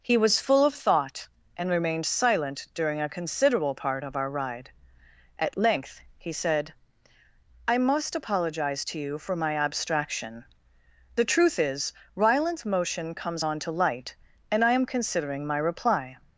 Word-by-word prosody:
He 240 -1 +4
was 220 -1 +5
full 275 +1 +6
of 295 - +3
thought, - - +1 0.3
and 175 +1 -3
remained 165 -2 0
silent 150 - +1
during 155 -2 -1
a 150 - -1
considerable 165 - +1
part 135 0 -3
of 140 0 -9
our 135 0 -2
ride; 130 -3 -6 0.7
at - - -2
length 205 -10 +1 0.2
he 170 -2 -8
said, 155 -1 -1 0.9
"I 235 +1 +4
must 275 +6 +1
apologize 165 - -1
to - - -5
you 145 +1 -5
for 185 +4 -4
my 160 -2 -1
abstraction; 145 -6 -2 0.7
the 235 - +3
truth 340 +7 +4
is, 140 0 0 0.2
Ryland's 265 - +2
motion 175 -4 -1
comes 170 -1 -4
on 155 -1 -1
to 165 +1 -5
light, 160 -8 -1 0.3
and 215 +2 +3
I 235 - +6
am 255 +1 +3
considering 170 - -2
my 150 0 -1
reply." 165 - 0
165 Hz, 155 wpm, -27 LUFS, 145-225 Hz, 0.9 s, full